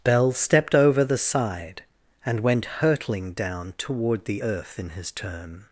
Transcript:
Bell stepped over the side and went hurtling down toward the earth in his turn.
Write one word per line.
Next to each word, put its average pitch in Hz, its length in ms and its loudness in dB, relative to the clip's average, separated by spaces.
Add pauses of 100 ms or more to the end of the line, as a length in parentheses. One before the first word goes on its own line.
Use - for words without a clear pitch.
Bell 123 280 4
stepped - 420 2
over 143 300 6
the 131 140 2
side 92 680 -4 (420)
and 117 160 -2
went 120 240 2
hurtling 107 680 -2
down 90 440 -6
toward 117 480 -2
the 101 180 -4
earth 101 380 -6
in 90 120 -8
his 85 200 -10
turn. 87 640 -10